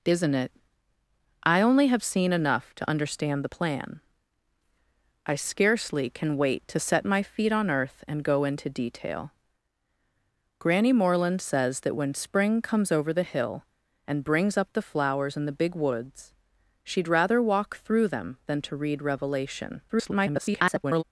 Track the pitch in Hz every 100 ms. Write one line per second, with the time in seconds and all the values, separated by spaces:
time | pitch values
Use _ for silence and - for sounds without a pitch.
0 | - 170 165 135 127 _ _ _ _ _
1 | _ _ _ _ 165 175 226 262 285 247
2 | - 185 180 175 147 123 - - - 156
3 | 147 - 151 143 139 - 170 139 - 160
4 | _ _ _ _ _ _ _ _ _ _
5 | _ _ - 143 - - 202 226 - 147
6 | 127 - 156 139 139 123 - 160 - 160
7 | 202 196 202 - 214 214 202 135 131 -
8 | - 151 147 143 143 143 143 135 120 -
9 | - 80 147 _ _ _ _ _ _ _
10 | _ _ _ _ _ _ 165 180 233 254
11 | 180 175 175 185 - 139 127 135 147 143
12 | 139 135 - 196 208 226 - 220 196 160
13 | 151 165 180 143 117 104 _ _ _ _
14 | - 147 139 160 202 196 190 - - 156
15 | 139 139 139 147 147 139 170 175 143 117
16 | 131 - - _ _ _ _ _ - -
17 | 170 165 185 240 226 196 208 - - 220
18 | 214 120 90 131 - 147 - 143 147 147
19 | 143 139 139 139 135 - - - _ 220
20 | - 196 196 147 - 208 180 143 143 160
21 | -